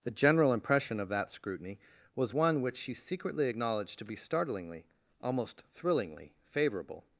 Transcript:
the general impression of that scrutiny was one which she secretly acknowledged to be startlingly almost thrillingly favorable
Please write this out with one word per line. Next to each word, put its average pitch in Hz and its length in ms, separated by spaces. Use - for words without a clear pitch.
the 120 80
general 147 400
impression 120 480
of 98 100
that 101 200
scrutiny 95 480
was 120 180
one 156 300
which 123 160
she - 160
secretly 151 560
acknowledged 113 540
to 110 40
be 107 120
startlingly 98 720
almost 123 500
thrillingly 87 720
favorable 98 640